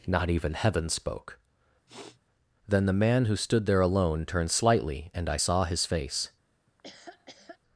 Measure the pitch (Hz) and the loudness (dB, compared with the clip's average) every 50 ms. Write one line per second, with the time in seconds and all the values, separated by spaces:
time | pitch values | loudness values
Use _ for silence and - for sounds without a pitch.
0 | - - 90 87 87 85 85 82 - 76 85 - - 110 80 82 82 80 - - | -2 0 0 0 2 2 0 0 0 -2 -4 0 0 2 2 0 -2 -2 -6 -4
1 | _ - - - - - - _ _ _ _ _ _ _ _ _ _ _ - - | _ -8 -8 -8 -12 -18 -20 _ _ _ _ _ _ _ _ _ _ _ -20 -18
2 | - - - _ _ _ _ _ _ _ _ _ _ - 101 98 98 95 95 98 | -18 -18 -20 _ _ _ _ _ _ _ _ _ _ 0 2 2 4 2 2 2
3 | 107 113 120 127 127 107 104 95 - - 120 117 104 104 98 95 92 90 95 98 | 2 4 4 2 2 2 0 -2 0 0 0 0 2 2 4 4 4 4 4 2
4 | 92 82 78 78 80 - - 87 85 82 - - 117 117 117 104 - 76 69 67 | 2 2 0 -2 -4 -2 -2 -2 -2 0 -2 2 2 4 4 2 0 -4 -6 -8
5 | 78 85 - - 85 78 76 - - - 87 92 92 82 87 - - - 87 82 | -10 -10 -8 -6 -4 -4 -2 -2 0 0 2 0 0 0 -2 -4 -2 -2 -2 -4
6 | 69 - - - - - _ _ _ _ _ _ _ _ _ _ - - - - | -4 -6 -8 -8 -10 -10 _ _ _ _ _ _ _ _ _ _ -20 -20 -20 -20
7 | - - 381 _ _ - - - - - 349 _ _ _ _ | -20 -20 -20 _ _ -20 -20 -20 -20 -20 -20 _ _ _ _